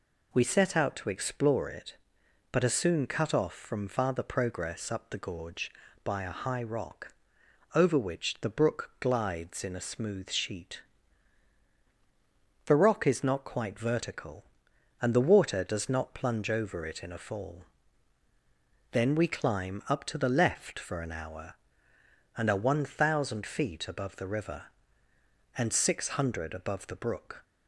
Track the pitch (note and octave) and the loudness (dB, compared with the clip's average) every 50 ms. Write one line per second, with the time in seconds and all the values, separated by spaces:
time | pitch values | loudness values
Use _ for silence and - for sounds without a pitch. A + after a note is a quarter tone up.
0 | _ _ _ _ _ _ _ B2+ A#2+ - - G3+ F#3+ - - E3 D3 C3 - - | _ _ _ _ _ _ _ 4 4 6 6 4 4 4 4 2 2 2 0 -4
1 | - A2+ F#2+ - - - - _ C3+ D3 C3+ G2+ D2+ C#2+ - F2 - - - _ | -4 -4 -4 -2 -6 -8 -2 _ 4 4 4 4 0 -2 -8 -10 -12 -14 -18 _
2 | _ _ _ _ _ _ _ _ _ _ - B2+ A#2+ A#2+ - - - F3 F3 D#3 | _ _ _ _ _ _ _ _ _ _ 0 2 2 2 2 2 2 4 4 4
3 | C3 - - - D#3 - - B2+ G2 F2 - - - - A#2 G#2 G2+ F#2+ - - | 0 -2 0 -2 0 2 2 0 0 0 -6 -14 -8 -6 -4 -4 -4 -2 0 0
4 | C3 C3+ C3 B2 A2 - - C3+ B2 A#2+ - - E2+ E2 E2+ - - - A#2 A2+ | 0 0 0 -2 -6 -2 0 0 0 0 -2 -4 -6 -6 -6 -8 -6 -6 -6 -6
5 | _ _ - G2 - G2 F2 E2 E2 E2+ F2 - - - - - - - - _ | _ _ -10 -8 -6 -8 -8 -8 -8 -10 -8 -8 -10 -10 -10 -20 -20 -20 -20 _
6 | _ G2+ G2+ G2 F#2+ F#2 F2 - - C3 B2+ B2 A#2+ A2 A2+ A2+ F2+ - - _ | _ -4 -4 -4 -4 -6 -8 -6 -4 -4 -2 -4 -4 -4 -4 -6 -6 -8 -10 _
7 | - - _ _ _ _ _ _ _ _ _ _ _ _ - D3+ F3+ F3 D#3+ C#3+ | -18 -18 _ _ _ _ _ _ _ _ _ _ _ _ 4 4 4 6 6 2
8 | G#2+ F#2 E2 - - - - - - A2+ - - D3+ D3+ - - - - _ _ | 2 2 -6 -4 -4 -6 -6 -4 -6 -4 2 4 4 4 4 0 -14 -14 _ _
9 | - B2+ B2+ A#2 G#2+ G2 F2 E2 E2+ F2 - - - F#2+ F#2 F#2 - - - - | 2 2 2 4 2 0 -2 -4 -8 -10 -8 -8 -6 -6 -6 -6 -8 -8 -6 -6
10 | A2 G#2+ G2+ F#2+ F#2 - - - - - A2 F2 F2+ _ - - - _ _ _ | -6 -4 -4 -6 -8 -4 -4 -4 -4 -4 -8 -12 -12 _ -16 -16 -16 _ _ _
11 | _ _ _ _ _ _ _ _ _ _ _ _ _ _ _ _ _ _ _ _ | _ _ _ _ _ _ _ _ _ _ _ _ _ _ _ _ _ _ _ _
12 | _ _ _ _ _ _ _ _ _ _ _ _ _ - D3 C#3+ F#3 A3 G3+ - | _ _ _ _ _ _ _ _ _ _ _ _ _ 4 6 8 8 6 6 4
13 | - D3+ A#2+ - - C3 C3+ C#3 - - - C3+ A2+ G2+ G2+ - A2 A#2 A#2+ A2+ | 2 2 2 4 2 0 0 0 -2 -6 -4 -4 -4 -4 -6 -4 -2 -2 0 0
14 | - - - - - D#2+ D2 G#2 _ _ _ _ _ _ _ _ _ _ _ _ | -2 -6 -10 -12 -12 -12 -14 -16 _ _ _ _ _ _ _ _ _ _ _ _
15 | - A#2 A2+ B2 B2+ D#3 G3+ G#3 D3 - - F#2+ F2+ - G#2+ G#2 - - C3 C3 | 0 4 4 4 8 8 8 8 8 6 0 -2 0 0 -2 -2 0 0 0 0
16 | - - _ - - B2 A#2 A2 G2 A2+ A2 A2+ A2 G2 - F2 D#2+ D#2+ D#2 - | -2 -4 _ -2 -2 0 0 0 -2 0 0 0 -2 -4 -6 -6 -6 -6 -8 -10
17 | - F2 F2 E2 - - A#2+ G#2 F#2 F2 F2 F2 E2+ _ _ _ _ _ _ _ | -10 -10 -12 -12 -10 -8 -8 -8 -8 -10 -12 -16 -20 _ _ _ _ _ _ _
18 | _ _ _ _ _ _ _ _ _ _ _ _ _ _ _ _ _ _ - B2 | _ _ _ _ _ _ _ _ _ _ _ _ _ _ _ _ _ _ 2 2
19 | A#2 C3 D3 D#3+ E3+ E3 - - - C3 G#2 F#2+ F#2 F#2 F#2+ G2+ - - C#3+ D3+ | 4 4 4 4 2 2 2 0 0 0 0 0 -2 -4 -6 -8 -2 -2 -2 -2
20 | - - - D3 C#3 B2+ B2+ D3+ F3+ C3 - - - - - - - - F#2+ E2+ | -2 -10 -4 -2 0 2 4 4 4 4 2 -2 -14 -12 -12 -12 -8 -6 -6 -6
21 | E2 E2 E2 D#2+ D#2+ D#2+ D#2 D#2+ D#2+ E2 - _ _ _ _ _ _ _ _ _ | -6 -6 -8 -8 -10 -10 -12 -12 -14 -14 -18 _ _ _ _ _ _ _ _ _
22 | _ _ _ _ _ _ _ - A2+ G#2+ G2+ G2 G#2 B2+ C#3+ D3+ C#3+ - - - | _ _ _ _ _ _ _ 0 2 2 2 4 4 2 2 2 0 -4 0 2
23 | D3+ D#3 D#3 D3+ C#3+ - A2+ G#2+ G2+ - - - D#3 G#2 D#2+ - - - - - | 2 2 4 0 0 -2 -4 -6 -6 -6 -2 -2 -2 -2 -2 -6 -8 -8 -6 -6
24 | G2 G2 - - F#2+ F#2 G#2 G#2+ G2+ - D2+ D2 - - _ _ _ _ _ _ | -6 -6 -6 -8 -6 -4 -4 -6 -4 -6 -10 -10 -12 -18 _ _ _ _ _ _
25 | _ _ _ _ _ _ _ _ _ _ _ - A#2+ A2+ - - - - - - | _ _ _ _ _ _ _ _ _ _ _ -2 -2 0 0 2 2 2 0 0
26 | - - - - C#3 C3 - - E2 D#2 - - - - G2 F#2+ - - F#2+ - | -4 -4 -2 0 0 0 0 -2 -6 -6 -8 -6 -4 -4 -4 -4 -6 -10 -10 -4
27 | - A#2 G2+ - _ _ - - _ _ _ _ _ | -4 -4 -4 -4 _ _ -20 -20 _ _ _ _ _